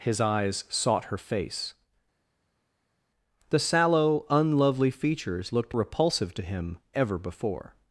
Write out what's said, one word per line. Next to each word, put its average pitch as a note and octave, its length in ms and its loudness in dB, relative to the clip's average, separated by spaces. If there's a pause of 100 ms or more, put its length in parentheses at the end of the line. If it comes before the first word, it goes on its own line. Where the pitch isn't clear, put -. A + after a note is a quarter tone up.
His A2+ 180 -2
eyes G#2+ 500 0
sought - 420 0
her G2+ 60 -4
face; - 560 -6 (1800)
the D3+ 100 2
sallow, D#3+ 720 2
unlovely C#3 600 4
features A2 600 -4
looked A#2 240 -2
repulsive A2+ 640 0
to - 80 -8
him F2 380 -6 (160)
ever G#2+ 220 0
before. F2+ 580 -8 (160)